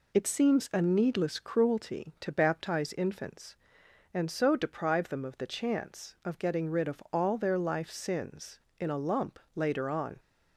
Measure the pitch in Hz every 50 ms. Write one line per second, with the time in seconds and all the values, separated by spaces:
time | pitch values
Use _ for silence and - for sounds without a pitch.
0 | _ _ _ 202 196 - - - 285 277 277 269 - - - 185 175 180 185 196
1 | 226 254 247 202 170 151 - - _ - - 233 226 233 233 220 - - 123 -
2 | - 156 - _ - - 151 - 156 156 165 _ - - 175 156 151 - - -
3 | 185 190 196 - - 90 - - - - - _ _ _ _ - _ - - _
4 | _ _ - 180 165 160 - - 247 269 311 269 - 147 - - 170 160 160 170
5 | 170 - 147 139 131 131 131 - 127 - - - 233 240 226 165 - - - -
6 | - - - _ _ 180 160 _ - 175 170 165 160 156 160 170 160 147 143 -
7 | - - - 165 175 190 220 226 214 190 185 185 175 165 156 160 165 - - -
8 | - - 185 156 104 - - - - - - _ _ _ _ _ 175 160 147 143
9 | 143 156 202 269 - - _ - _ _ _ 151 156 151 143 135 131 135 151 160
10 | 143 120 - - _ _ _ _ _ _ _